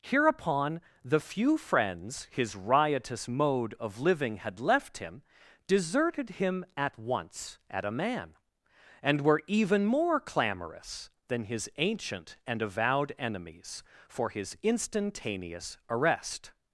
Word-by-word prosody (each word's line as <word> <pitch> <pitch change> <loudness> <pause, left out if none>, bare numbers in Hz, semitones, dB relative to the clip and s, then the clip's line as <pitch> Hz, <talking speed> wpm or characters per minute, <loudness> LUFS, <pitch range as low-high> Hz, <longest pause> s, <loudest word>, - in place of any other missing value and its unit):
Hereupon, 165 - +3 0.2
the 155 +4 +3
few 245 - +2
friends 100 - 0
his 115 -5 -2
riotous 125 +3 +2
mode 130 -2 +1
of 110 0 -7
living 145 - +2
had 110 0 -8
left 270 - +3
him - - -11 0.5
deserted 275 - +2
him 185 -1 -2
at 140 -3 -2
once 120 +3 -5
at - - -4
a - - -2
man, - - -3 0.7
and 145 +1 +3
were 150 +1 +6
even 205 0 +4
more 305 +6 +4
clamorous 100 - -3 0.2
than 120 -2 -2
his 115 -1 -5
ancient 155 - -2
and 115 -3 -3
avowed 120 +7 +1
enemies 90 - -7 0.2
for - - -3
his 100 -2 -7
instantaneous 195 - -2
arrest. - - 0
140 Hz, 120 wpm, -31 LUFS, -, 0.7 s, were